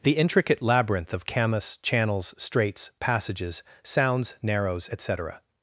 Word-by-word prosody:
The 145 +3 +4
intricate 165 -3 +3
labyrinth 110 -7 +2
of 90 -1 -6
camas, 110 -4 0
channels, 105 -6 +1
straits, 105 -7 -1
passages, 85 -3 -1 0.2
sounds, 130 -4 +2
narrows, 100 -5 0
et - - -7
cetera. - - -4
110 Hz, 130 wpm, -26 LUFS, 95-125 Hz, 0.2 s, The